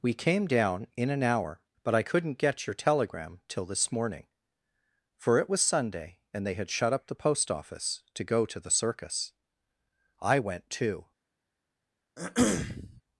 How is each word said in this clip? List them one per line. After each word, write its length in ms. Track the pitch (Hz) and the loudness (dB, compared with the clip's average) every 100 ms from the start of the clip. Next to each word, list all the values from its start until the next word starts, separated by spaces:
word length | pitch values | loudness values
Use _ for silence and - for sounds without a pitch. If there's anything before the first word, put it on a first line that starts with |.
We 120 | 123 | 0
came 340 | 117 - 196 190 | 0 0 2 2
down 400 | 123 104 90 - - | 2 2 0 -6 -2
in 120 | 123 | -2
an 120 | 143 | 2
hour 400 | 123 120 80 78 _ _ | 2 2 -2 -10 _ _
but 120 | 117 | 2
I 100 | 113 | 2
couldn't 340 | - 175 165 127 | 4 0 0 0
get 280 | 147 - - | 0 0 -6
your 80 | |
telegram 640 | 101 156 151 107 82 80 87 - | 0 2 2 0 -4 -12 -14 -10
till 180 | - 90 | -8 -6
this 240 | 95 - | -2 -2
morning, 380 | 120 113 82 - _ _ _ _ _ _ _ _ _ | 0 -4 -6 -14 _ _ _ _ _ _ _ _ _
for 220 | - 120 | 4 4
it 120 | 180 | 4
was 120 | 190 | 0
Sunday 580 | - 165 117 92 80 - _ | 2 2 0 -6 -10 -16 _
and 140 | 104 101 | -4 -4
they 80 | |
had 160 | 92 98 | -4 -4
shut 220 | - 117 | 0 2
up 140 | 131 - | 0 -4
the 80 | |
post 360 | - 151 147 - | -2 0 2 0
office 540 | 78 - - - - _ | -2 -6 -8 -6 -8 _
to 100 | - | -10
go 220 | 90 113 110 | 0 2 2
to 140 | - | -4
the 100 | 90 | -2
circus. 640 | - 113 - 78 - - _ _ _ _ _ _ _ _ _ | 0 0 -4 -8 -8 -8 _ _ _ _ _ _ _ _ _
I 200 | 95 139 | 2 2
went, 300 | 104 87 _ | 2 -6 _
too. 360 | - 117 85 - _ _ _ _ _ _ _ _ _ _ 139 170 - 240 180 - - - - _ | -2 -2 -2 -12 _ _ _ _ _ _ _ _ _ _ -12 -4 2 4 2 -4 -8 -14 -20 _